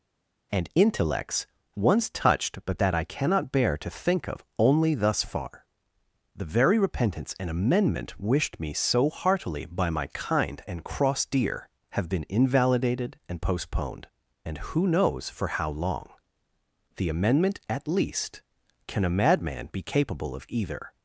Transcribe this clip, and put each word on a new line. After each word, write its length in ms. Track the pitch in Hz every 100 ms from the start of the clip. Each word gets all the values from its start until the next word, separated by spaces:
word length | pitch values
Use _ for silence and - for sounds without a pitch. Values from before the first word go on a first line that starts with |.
| _ _ _ _ _
And 160 | 98 82
intellects, 720 | 160 214 - 82 58 - - - _ _
once 360 | - 107 220 220
touched 480 | - 127 78 - -
but 140 | - 90
that 160 | 98
I 100 | 85
cannot 480 | 85 - 139 190 127
bear 260 | 135 110 73
to 140 | -
think 360 | - - 180 -
of 160 | - - -
only 360 | 117 151 160
thus 280 | 139 104 107
far; 440 | - 85 64 - _ _ _ _ _ _ _
the 100 | -
very 340 | 85 104 135 220
repentance 560 | 196 - 117 85 69 -
and 120 | 90
amendment, 680 | 82 104 190 180 76 60 -
wished 400 | 104 139 - -
me 140 | 151
so 380 | - - 123 143
heartily 560 | - 185 190 - 76 78
by 240 | 90 87
my 160 | 78 71
kind 560 | - - 156 - 143 -
and 200 | 87 -
cross 400 | - 135 135 -
dear, 420 | 135 92 - - _ _
have 180 | - 82
been 180 | 90 -
invalidated 920 | 101 131 131 127 123 123 123 123 - -
and 140 | 87
postponed, 680 | - 90 - - 69 50 - _ _ _ -
and 140 | 78 -
who 180 | 156 190
knows 400 | 165 165 67 -
for 200 | - 92
how 220 | - 78
long? 440 | 76 90 65 - - _ _ _ _ _ _ _ -
the 120 | 87
amendment 500 | 78 101 139 190 196 -
at 200 | 127 -
least; 560 | 190 80 - - - _ _ _ _ -
can 180 | 107
a 60 | 92
madman 580 | 90 123 175 82 64 117
be 100 | 95
capable 540 | - 143 143 73 71 65
of 100 | -
either? 440 | 117 85 76 - _